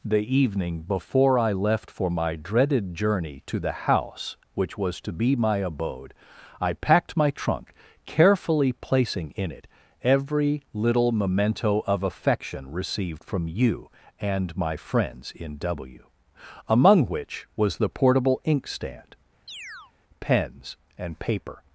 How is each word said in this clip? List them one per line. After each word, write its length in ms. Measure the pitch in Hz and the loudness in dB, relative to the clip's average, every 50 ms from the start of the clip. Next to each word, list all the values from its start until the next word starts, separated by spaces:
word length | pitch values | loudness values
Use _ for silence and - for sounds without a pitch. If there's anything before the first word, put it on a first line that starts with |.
| - | 0
"The 320 | 110 107 107 107 117 131 | 2 0 0 2 2 2
evening 460 | 139 135 113 98 98 90 87 82 80 | 2 2 2 2 -2 -2 -2 -4 -6
before 560 | 80 90 101 92 - _ - 131 135 135 131 | -4 -2 -4 -4 -4 _ 2 4 4 6 4
I 160 | 123 117 110 101 | 4 2 2 0
left 380 | 95 98 107 110 110 - - | 0 0 0 0 -2 -4 -12
for 180 | - - 98 90 | -6 -2 -2 -2
my 260 | 87 85 82 82 82 | 0 0 -2 -2 -4
dreaded 600 | 78 76 87 107 117 135 143 147 123 101 92 87 | -6 -6 0 2 2 2 4 2 -2 -2 -4 -4
journey 480 | 82 104 107 107 95 82 76 71 67 _ | -2 0 0 0 0 -2 -6 -8 -14 _
to 140 | - - 101 | -6 -4 -2
the 240 | 82 80 78 - - | -2 -4 -6 -4 0
'house' 520 | - 131 95 62 - - - - - - _ _ _ _ | 2 2 2 0 -4 -12 -12 -12 -12 -12 _ _ _ _
which 200 | - 95 - - | -4 -4 -2 -2
was 240 | - 98 92 90 - | -4 -4 -4 -4 -6
to 120 | - 107 87 | -8 -8 -4
be 220 | 82 113 123 139 | 0 0 2 2
my 220 | 120 113 110 107 | 2 2 0 0
abode, 580 | 101 98 90 80 71 82 78 65 64 67 67 - _ - - - - - - - - | 0 -2 -4 -4 -4 -6 -6 -6 -8 -12 -16 -18 _ -20 -20 -20 -20 -20 -20 -6 -2
I 140 | 95 90 87 | -2 -2 -2
packed 420 | _ - - 160 175 - - - | _ -4 -2 -2 -2 -2 -4 -4
my 140 | 165 151 147 | -2 -2 -2
trunk, 420 | - - - - 85 62 - - _ _ - - _ _ _ | -4 -4 -4 -4 -4 -4 -8 -18 _ _ -20 -20 _ _ _
carefully 680 | - - - 160 190 202 180 - - 160 151 139 131 123 | -8 2 4 4 4 4 2 0 -2 0 0 0 0 -2
placing 560 | _ - - 135 131 127 - - 98 82 73 | _ -4 -2 0 0 0 0 -2 -6 -6 -6
in 200 | - - 98 87 | -6 -6 -6 -6
it 160 | 71 - - - _ _ _ _ _ _ | -6 -10 -18 -20 _ _ _ _ _ _
every 600 | - 123 135 139 139 139 151 151 147 147 147 147 _ _ - | 2 2 2 2 2 -2 0 0 2 0 0 -2 _ _ -4
little 380 | 104 110 117 113 120 120 120 | 0 2 4 4 4 4 4
memento 720 | 117 107 101 92 92 98 104 107 107 - - 107 104 107 - | 4 2 2 2 2 2 2 2 0 0 0 0 0 0 2
of 180 | - 98 95 95 | 0 0 0 0
affection 680 | 92 - - - 143 123 - - - - 71 67 65 | -4 -4 -2 0 0 0 0 -4 -10 -10 -10 -10 -6
received 540 | 73 90 95 - - - 95 87 80 76 - | -6 -6 -6 -4 -4 -4 -4 -4 -6 -8 -8
from 240 | - - 92 85 82 | -6 -4 -2 -2 -2
YOU 420 | 82 101 127 117 92 - - - _ - _ - _ _ | 0 2 2 2 2 0 -6 -18 _ -20 _ -20 _ _
and 340 | 104 101 98 98 95 85 80 | -4 -2 0 0 -2 -2 -2
my 220 | 90 87 80 80 | -2 -2 -2 -2
friends 560 | 78 - - - 123 98 67 60 64 65 - - | -4 -6 0 0 0 0 0 -6 -12 -16 -16 -12
in 220 | - 85 78 73 | -10 -10 -10 -8
W, 480 | 73 - 87 85 69 67 65 64 - - _ _ _ _ _ _ - - - - - - - | -4 -4 -4 -4 -4 -6 -12 -14 -20 -20 _ _ _ _ _ _ -20 -20 -20 -20 -20 -2 2
among 380 | 117 120 143 185 208 185 120 | 4 6 8 8 8 6 4
which 380 | 85 87 78 87 _ - - - _ _ | 2 0 -4 -4 _ -12 -16 -16 _ _
was 180 | - 107 101 90 | 0 0 0 2
the 140 | - 107 95 | 0 -2 -2
portable 500 | _ - 135 127 127 131 127 131 131 - _ | _ 2 4 4 4 4 4 2 0 2 _
inkstand, 720 | 160 151 139 - - - - - 131 123 - - _ - _ _ _ _ _ _ - - - - - - - - - _ _ _ _ _ _ | 0 0 0 0 -6 -10 -8 -8 -8 -8 -12 -20 _ -20 _ _ _ _ _ _ -18 -16 -16 -16 -16 -16 -18 -20 -20 _ _ _ _ _ _
pens 560 | - - 131 107 85 - - - - - - _ _ _ _ | 0 2 2 2 2 -2 -8 -16 -18 -18 -20 _ _ _ _
and 220 | - 95 87 85 - | -8 -8 -8 -8 -6
paper. 460 | - - 113 98 _ - - - _ _ | -4 -4 -4 -4 _ -10 -16 -16 _ _